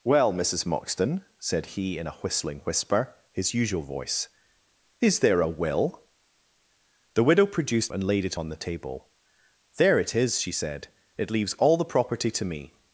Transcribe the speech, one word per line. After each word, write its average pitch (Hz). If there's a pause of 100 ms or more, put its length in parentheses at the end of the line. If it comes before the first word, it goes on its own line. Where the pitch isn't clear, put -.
"Well, 123
Missus 90
Moxton," 110 (120)
said -
he 95
in 82
a 76
whistling 76
whisper, - (200)
his 92
usual 98
voice, 67 (720)
"is 214
there 98
a 82
will?" 82 (1040)
The 113
widow 165
produced 127
and 95
laid 98
it 87
on 80
the 76
table. 71 (680)
"There 170
it 87
is," 120
she 90
said, 73 (300)
"it 92
leaves 107
all 156
the 165
property 120
to -
me." 76 (220)